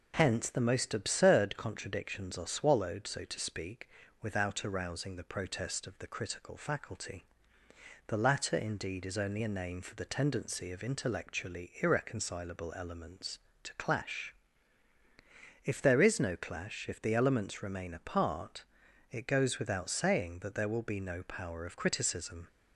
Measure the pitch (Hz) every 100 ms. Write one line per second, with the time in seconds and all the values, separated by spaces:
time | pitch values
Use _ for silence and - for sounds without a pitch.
0 | _ - 151 113 - - 117 123 - 110
1 | - - 190 143 101 - 113 104 101 101
2 | - - 92 90 80 - 147 131 90 95
3 | - - 92 - - - 85 120 - -
4 | - _ 110 104 101 - 110 95 90 82
5 | 98 90 - - 90 - 87 - - -
6 | - - 113 - - - - 147 - 95
7 | - 92 - _ _ _ _ - - -
8 | - 107 123 139 - 165 107 104 98 92
9 | 92 98 101 101 113 98 90 90 - -
10 | - - 143 120 - - 90 90 113 135
11 | 135 95 - - 95 90 87 - 175 139
12 | - 110 - 87 85 85 85 95 87 85
13 | 82 92 - - _ _ - - - 156
14 | - - - - _ _ _ _ _ _
15 | _ - _ - - - - 131 139 127
16 | 214 - 107 85 - 82 101 - - 95
17 | 110 110 135 127 98 - 104 95 90 82
18 | - 196 139 80 101 - - _ - -
19 | _ 117 117 139 131 - 113 95 87 -
20 | 185 185 87 87 101 110 107 113 113 101
21 | 92 87 - - 90 82 87 - 185 -
22 | - 87 - 82 85 _ _